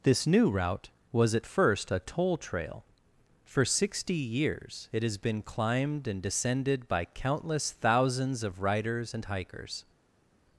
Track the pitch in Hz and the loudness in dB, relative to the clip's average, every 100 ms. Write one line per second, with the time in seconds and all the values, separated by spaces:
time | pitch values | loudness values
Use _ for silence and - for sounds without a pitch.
0 | 139 127 151 196 208 98 90 98 - _ | 4 4 4 6 6 4 0 -2 -8 _
1 | _ 117 117 110 - - 160 101 - 92 | _ 2 4 2 0 2 4 2 0 -4
2 | - - 185 170 - 87 76 - _ _ | -2 -2 0 -2 -4 -6 -6 -10 _ _
3 | _ _ _ _ _ - 123 - 202 - | _ _ _ _ _ 0 2 2 0 -2
4 | - 170 123 120 143 82 - - - 113 | -4 -2 -2 0 0 -2 -8 -16 -4 0
5 | 113 101 117 107 - - 110 123 143 151 | 0 0 -2 -2 -4 -2 0 0 0 -4
6 | 127 98 95 - 123 131 135 135 127 90 | -4 -4 -2 -2 0 0 0 -2 0 -2
7 | 87 - 127 147 165 151 - - 117 120 | -2 -4 -4 -2 -2 -2 -4 0 4 4
8 | 131 123 131 127 107 92 98 107 107 120 | 4 0 -4 -4 -6 -2 0 0 -2 -4
9 | 117 113 - 98 87 - - - - _ | -6 -8 -6 -6 -6 -12 -12 -14 -14 _
10 | _ _ _ _ _ | _ _ _ _ _